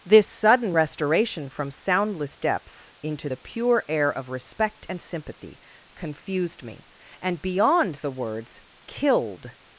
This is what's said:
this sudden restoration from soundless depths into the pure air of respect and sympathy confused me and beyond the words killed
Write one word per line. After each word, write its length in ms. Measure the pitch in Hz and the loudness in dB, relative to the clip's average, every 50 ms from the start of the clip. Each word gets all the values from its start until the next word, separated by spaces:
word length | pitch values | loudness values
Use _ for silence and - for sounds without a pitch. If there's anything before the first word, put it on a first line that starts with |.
| _ | _
this 220 | 175 208 214 202 | 8 8 8 8
sudden 480 | - - - 214 214 240 247 240 196 | 6 0 2 6 6 6 6 4 2
restoration 760 | 165 165 160 151 - - 156 143 156 190 233 220 - 170 147 135 | 2 2 2 2 0 -2 2 2 4 4 2 2 -2 -6 -8 -8
from 220 | - - 143 143 | -6 -6 -6 -6
soundless 680 | - - - 190 180 190 208 214 202 156 147 139 - | -6 -4 0 0 2 2 2 0 -2 -4 -4 -6 -6
depths 560 | - - 151 110 - - - - - - - - - - | -2 0 0 0 -2 -4 -10 -14 -14 -14 -16 -16 -10 -6
into 260 | 156 156 139 - | -6 -6 -4 -4
the 100 | 143 131 | -6 -6
pure 460 | - - - - 226 233 240 240 226 - - | -6 -10 -10 -6 -2 2 2 2 2 0 -2
air 220 | 156 151 147 143 | 0 0 0 0
of 180 | - 135 127 127 | 0 -2 -6 -6
respect 580 | 127 131 - - - - 214 208 - - - - | -6 -6 -6 -6 -2 -2 -2 -2 -2 -10 -10 -10
and 120 | 190 175 | -8 -8
sympathy 600 | - - - 160 151 - - - - - - - - - - - - - - | -6 -6 -8 -8 -8 -10 -14 -12 -14 -16 -16 -18 -20 -20 -20 -20 -20 -20 -14
confused 720 | - - 151 147 - - - 190 185 180 170 - - 127 | -10 -10 -10 -10 -10 -8 -4 -2 -2 -2 -2 -4 -8 -12
me 240 | 117 110 - - - - - - - - - | -14 -14 -14 -18 -20 -20 -20 -20 -20 -18 -8
and 180 | - 185 180 165 | -6 -6 -4 -4
beyond 560 | - 185 180 185 208 262 330 349 285 185 143 | -4 -4 0 2 4 4 4 2 2 0 -4
the 140 | - - 143 | -4 -6 -6
words 520 | 131 131 123 113 110 110 117 - - - - - - - - | -4 -4 -4 -4 -4 -6 -6 -8 -10 -12 -12 -18 -20 -20 -16
killed 680 | - - - 285 294 247 170 123 107 95 87 - 120 - - - - - | -14 -6 0 2 4 4 4 2 -2 -6 -10 -12 -16 -16 -16 -20 -20 -20